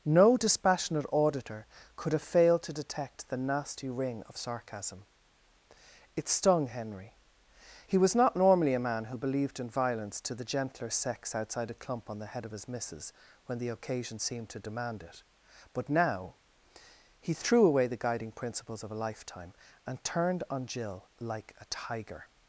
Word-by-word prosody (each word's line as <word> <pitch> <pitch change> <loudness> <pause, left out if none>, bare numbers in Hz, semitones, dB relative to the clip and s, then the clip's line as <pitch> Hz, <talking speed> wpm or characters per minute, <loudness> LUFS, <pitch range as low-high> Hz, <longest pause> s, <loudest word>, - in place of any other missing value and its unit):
No 185 +10 +9
dispassionate 185 - +4
auditor 135 -8 +1 0.3
could 160 - -3
have 155 - +2
failed 170 0 +6
to 160 - -7
detect 145 -3 -7
the 130 - -4
nasty 140 +1 -3
ring 125 -4 -4
of - - -14
sarcasm. 110 -5 -7 1.1
It - - -4
stung 170 -8 +6
Henry. 110 -4 -11 0.7
He 190 - +3
was 190 +3 +6
not 245 -5 +6
normally 180 -7 +7
a - - +1
man 115 -2 -2
who 125 +2 -8
believed 135 +2 -2
in 120 -2 -6
violence 120 -5 -1
to 125 - -4
the 125 - -9
gentler 130 -1 -4
sex 115 0 -1
outside 115 +2 -4
a - - -10
clump 120 -6 -8
on 105 - -8
the 105 - -9
head 120 +2 -9
of 115 - -11
his 105 +1 -10
missus 100 -11 -6 0.4
when 125 - -5
the 120 0 -4
occasion 120 -1 -6
seemed 115 0 -3
to - - -10
demand 110 +1 -7
it; 85 - -17 0.5
but 125 +2 -5
now 145 - +2 0.8
he 165 - -3
threw 230 +7 +6
away 135 -7 +6
the 125 0 -6
guiding 115 -1 -2
principles 115 -2 -7
of 110 - -11
a 110 +1 -7
lifetime 105 -4 -8 0.3
and 130 0 -9
turned 175 +1 0
on 130 -2 -4
Jill 105 -6 -8
like 110 -3 -8
a - - -18
tiger. 115 -3 -7
125 Hz, 170 wpm, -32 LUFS, 110-145 Hz, 1.1 s, No